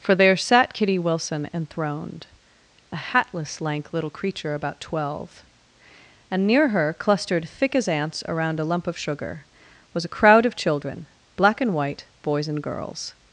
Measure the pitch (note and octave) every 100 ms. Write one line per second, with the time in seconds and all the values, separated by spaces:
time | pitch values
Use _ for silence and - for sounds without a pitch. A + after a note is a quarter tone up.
0 | - F#3 F#3+ F#3 - B3 - - G3 F#3+
1 | E3+ E3 - D3+ D3 E3+ D#3 - D#3 D3
2 | E3+ E3 - - _ _ _ _ _ D#3+
3 | - B3+ - F3 D3+ - D#3 D3 C#3+ E3
4 | D#3 - G3 - D#3 D3 D3 - - D#3+
5 | D3 D3 - - - _ _ _ - -
6 | - _ _ F#3+ G3 B3+ D4+ G#3 D3+ E3
7 | - G3+ - F3 D#3+ - C4+ C4+ G3 D#3
8 | D#3 - - E3 D#3+ D#3+ D#3 F3 F3 E3
9 | - D3 - D#3+ - _ - - _ E3+
10 | E3+ - G#3+ A3 A#3 - F3 D3 C#3 -
11 | D#3 _ _ - G3 A3+ B3+ D#3+ C#3+ -
12 | - _ - D3 D3+ D3+ C#3+ - - -
13 | - - _